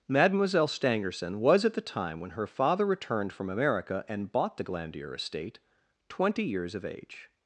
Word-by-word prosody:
Mademoiselle 185 Hz, +3 st, +5 dB
Stangerson 105 Hz, -, -1 dB
was, 185 Hz, -, +6 dB
at 225 Hz, 0 st, +3 dB
the 220 Hz, -, -1 dB
time 85 Hz, -, -6 dB
when 90 Hz, +2 st, -10 dB
her 105 Hz, -2 st, -4 dB
father 175 Hz, -, +2 dB
returned 115 Hz, -, -1 dB
from 95 Hz, -1 st, -7 dB
America 95 Hz, -3 st, 0 dB
and 100 Hz, -3 st, -6 dB
bought -, -, 0 dB
the -, -, -4 dB
Glandier 85 Hz, -3 st, -8 dB
estate, -, -, -7 dB, 0.5 s
twenty 205 Hz, +4 st, 0 dB
years 90 Hz, -, -4 dB
of -, -, -7 dB
age. -, -, -11 dB
115 Hz, 170 wpm, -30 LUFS, -, 0.5 s, was